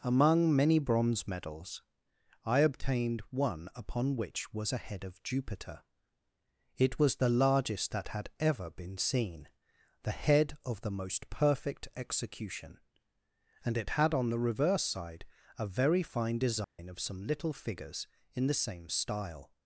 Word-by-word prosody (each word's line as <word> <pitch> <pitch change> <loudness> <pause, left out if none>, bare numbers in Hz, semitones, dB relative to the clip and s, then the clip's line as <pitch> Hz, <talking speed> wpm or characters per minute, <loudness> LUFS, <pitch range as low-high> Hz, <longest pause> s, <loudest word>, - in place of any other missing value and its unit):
Among 150 +5 +6
many 155 +4 +6
bronze 115 -6 +2
medals, 85 -3 -7 0.6
I 125 +6 +4
obtained 125 -6 +1
one 130 - -2
upon 125 +3 -2
which 110 -7 -4
was 110 +1 -2
a 125 - -1
head 105 -3 -9
of 95 0 -11
Jupiter. 130 -5 -5 0.9
It 130 0 +3
was 145 -3 +4
the 125 - +3
largest 130 -4 +3
that - - -4
had 105 -1 -7
ever 140 - +1
been 90 +2 -11
seen; 95 - 0 0.5
the - - -4
head 150 0 +4
of 120 -5 -4
the 105 - -3
most 95 -2 -4
perfect 145 -1 +1
execution; - - -5 0.8
and 120 -1 -1
it 110 -3 -3
had 155 +1 +4
on 125 -3 +1
the 115 - -1
reverse 135 - +2
side 85 -3 -3 0.4
a 110 - -2
very 135 - +3
fine 115 -7 -2
design 110 -8 -2
of 90 - -13
some 95 +1 -4
little 150 +1 -1
figures 115 -8 -7 0.3
in 130 +1 +1
the 145 - +2
same 90 -8 -2
style. 95 -9 -2
120 Hz, 150 wpm, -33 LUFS, 100-140 Hz, 0.9 s, Among